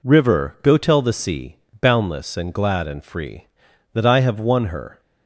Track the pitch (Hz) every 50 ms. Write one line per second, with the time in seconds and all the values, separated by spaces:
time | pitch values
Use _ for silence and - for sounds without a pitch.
0 | - 127 143 156 131 123 98 76 69 69 - _ - 143 151 151 - - 156 147
1 | 127 120 110 - - 101 82 67 62 69 - _ _ _ _ - - 127 120 117
2 | 107 90 78 69 - - - 90 85 87 - - 101 101 95 90 82 76 71 73
3 | - - - 87 76 64 50 - _ _ _ _ _ _ _ _ _ _ _ 113
4 | 110 120 123 135 131 127 107 107 110 117 127 127 117 90 80 73 55 - - _
5 | _ _ _ _ _